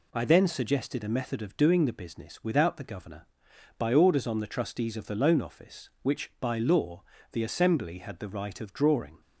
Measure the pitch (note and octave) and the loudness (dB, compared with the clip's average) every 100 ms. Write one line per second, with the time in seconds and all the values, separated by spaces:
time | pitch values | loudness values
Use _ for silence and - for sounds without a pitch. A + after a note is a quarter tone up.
0 | _ A#2+ A#2+ F3 F#3+ - A2+ C3+ - A#2+ | _ -4 4 6 4 0 -2 -2 -2 -6
1 | G#2 A#2+ B2+ A#2+ G#2 - D3+ F3+ C#3 - | -2 -4 -4 -8 -8 2 4 4 2 -2
2 | F2 - D#2+ - A2 A#2+ E3 - C3 F#2+ | -12 -12 -16 -10 0 2 2 -2 -12 -12
3 | E2 D2+ _ _ _ - - _ A2+ C3 | -12 -18 _ _ _ -20 -20 _ 2 6
4 | F#3 D3 B2 A2 G#2+ - A2 - A2+ A2 | 6 4 -2 -4 -4 -6 -6 -4 -6 -6
5 | - G#2 C#3+ E3 E2 - - - - _ | -6 0 2 2 0 -12 -20 -20 -20 _
6 | C3 C#3+ - _ B2 A2+ A#2+ E3+ E2+ F2 | -2 -2 -6 _ -4 -2 2 2 0 -10
7 | _ - _ A2+ A2 - F3+ D#3+ F2 F2+ | _ -20 _ -4 -4 2 2 2 -2 -10
8 | - F#2+ G#2 G2+ G2+ - G#2 - D3 C#3+ | -12 -10 -8 -6 -8 -8 -12 0 2 2
9 | C#2+ D#2+ _ _ | -2 -18 _ _